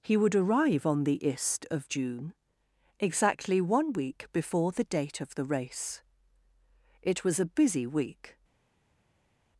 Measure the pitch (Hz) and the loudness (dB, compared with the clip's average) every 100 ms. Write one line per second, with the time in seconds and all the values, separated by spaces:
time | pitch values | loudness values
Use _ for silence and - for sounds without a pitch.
0 | - 214 208 196 185 233 311 151 160 147 | 2 4 4 4 2 2 4 2 2 0
1 | 143 143 151 131 - - - 156 - 143 | 2 0 0 -2 -4 -4 -4 -8 -6 -4
2 | 127 120 156 - _ _ _ _ _ _ | -4 -6 -10 -14 _ _ _ _ _ _
3 | 196 - 202 - - 190 175 240 311 214 | -2 2 2 2 0 0 2 2 0 -2
4 | 131 - - 170 - 175 170 180 233 165 | -6 -8 -6 -4 0 0 0 -2 -2 -2
5 | 143 - 131 - 139 143 127 - - - | -4 -8 -8 -6 -4 -4 -4 -10 -10 -12
6 | _ _ _ _ _ _ _ _ _ _ | _ _ _ _ _ _ _ _ _ _
7 | - 180 185 170 170 - 294 156 120 151 | -2 0 0 0 0 4 4 4 -2 -2
8 | 123 - - - _ _ _ _ _ _ | -4 -8 -20 -20 _ _ _ _ _ _
9 | _ _ _ _ _ | _ _ _ _ _